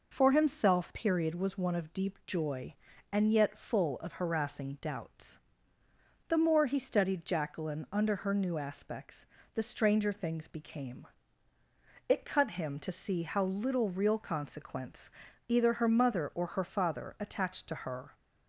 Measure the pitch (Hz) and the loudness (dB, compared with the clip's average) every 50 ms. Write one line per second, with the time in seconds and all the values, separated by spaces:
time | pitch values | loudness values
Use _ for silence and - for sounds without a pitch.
0 | _ _ - - 269 269 262 302 311 294 - - - 196 180 180 175 - - - | _ _ 0 4 6 6 6 6 4 2 0 2 4 4 4 4 0 -6 -12 -4
1 | - 196 185 175 160 160 156 175 190 196 - - 180 175 175 175 160 156 _ - | 0 0 2 2 0 0 0 -2 -4 -4 -2 -2 -2 0 0 -2 -4 -4 _ -2
2 | 190 196 - - _ - - 175 156 147 135 127 131 160 - _ _ - - - | -2 -2 -4 -8 _ -4 -2 -2 0 -2 -2 -4 -6 -10 -14 _ _ -20 -20 -20
3 | _ _ - 208 214 214 220 214 214 - - - - - - 208 175 151 131 - | _ _ 0 2 2 4 6 4 4 4 0 -12 -6 0 2 2 2 2 0 -4
4 | - 143 - - 185 165 170 160 147 143 - - 135 135 143 - - 156 139 120 | -6 -10 -4 -4 -2 0 0 0 -2 -2 -4 -8 -8 -8 -8 -6 -6 -6 -6 -6
5 | 107 - _ - - - - - _ _ _ _ _ _ _ _ _ _ _ _ | -8 -12 _ -18 -16 -16 -16 -18 _ _ _ _ _ _ _ _ _ _ _ _
6 | _ _ _ _ _ _ 330 311 330 320 320 302 302 240 269 269 - - - 214 | _ _ _ _ _ _ 2 4 6 6 6 6 4 4 2 -2 -2 2 2 2
7 | 190 190 190 175 - - 185 160 147 - - - 156 156 147 156 147 _ - 208 | 2 2 -2 -4 -2 -2 0 0 -2 -4 -6 -6 -6 -4 -4 -6 -6 _ -2 0
8 | 214 208 208 180 - 202 202 202 190 175 170 151 143 139 - - - - 120 123 | 0 0 0 -2 -2 -2 0 0 0 -2 -2 -4 -4 -6 -8 -12 -12 -10 -10 -10
9 | - - - - - _ _ - - _ _ 226 220 - - - 226 208 208 220 | -10 -14 -20 -20 -20 _ _ -20 -20 _ _ -4 -4 -4 -2 2 4 4 4 4
10 | 208 208 196 - - 160 165 160 151 - - 151 - - - 147 139 123 123 - | 2 0 -2 -2 -4 -4 -4 -6 -8 -10 -12 -12 -12 -10 -10 -10 -8 -8 -10 -14
11 | - - _ _ _ _ _ _ _ _ _ _ _ _ _ _ _ - - - | -16 -18 _ _ _ _ _ _ _ _ _ _ _ _ _ _ _ -20 -20 -20
12 | _ - 277 - - - - 294 277 226 180 180 165 147 139 143 - - 175 - | _ 2 2 2 2 0 2 2 2 2 0 -4 -4 -4 -4 -4 -4 -6 -6 -6
13 | - - 190 170 165 151 - 202 190 190 190 202 214 262 254 254 226 196 175 185 | -4 -2 -2 -2 -2 -2 0 0 0 0 0 -2 -2 0 0 0 0 0 0 2
14 | 202 208 220 214 - - 175 151 147 - - 147 - - - 135 131 127 - - | 2 2 2 0 -2 -4 -4 -4 -4 -6 -10 -14 -12 -8 -8 -6 -6 -8 -12 -14
15 | - - _ - - - - _ _ - 233 240 226 233 233 - 233 226 226 233 | -16 -16 _ -20 -20 -20 -20 _ _ 0 2 4 4 4 2 2 2 4 4 6
16 | 247 247 - 180 147 - _ 170 175 - - 196 175 - - 208 185 170 147 123 | 4 4 2 0 -4 -2 _ -4 -4 -2 -2 -4 -4 -2 -2 0 0 0 -2 -4
17 | 123 113 - _ 208 - - - 190 180 - - - - 160 - - 131 127 127 | -8 -10 -8 _ -10 -8 -4 -4 -4 -4 -4 -10 -8 -8 -8 -8 -6 -6 -6 -8
18 | 135 - - _ _ _ _ _ _ | -10 -14 -20 _ _ _ _ _ _